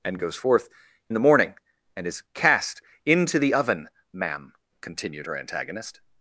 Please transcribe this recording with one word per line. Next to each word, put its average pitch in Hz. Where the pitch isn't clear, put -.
"And 92
goes 85
forth -
the 113
morning, 127
and 87
is -
cast -
into 170
the 139
oven, 117
ma'am," 73
continued 78
her 78
antagonist. 76